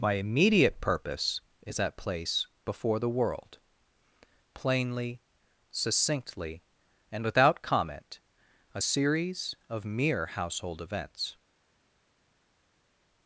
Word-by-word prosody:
My 105 -1 +3
immediate 135 - +5
purpose - - -1 0.2
is - - -7
at - - 0
place 85 -3 -1 0.2
before 110 -2 -1
the 120 - -1
world, 120 +1 -2 1.0
plainly, 125 -2 -1 0.5
succinctly, 90 - 0 0.5
and 110 +1 -5
without 110 -1 +6
comment, - - -2 0.5
a - - -6
series 160 +6 +1
of 110 -2 -6
mere 125 +9 0
household 85 -2 -5
events. 85 - -5
120 Hz, 90 wpm, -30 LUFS, 100-135 Hz, 1.0 s, without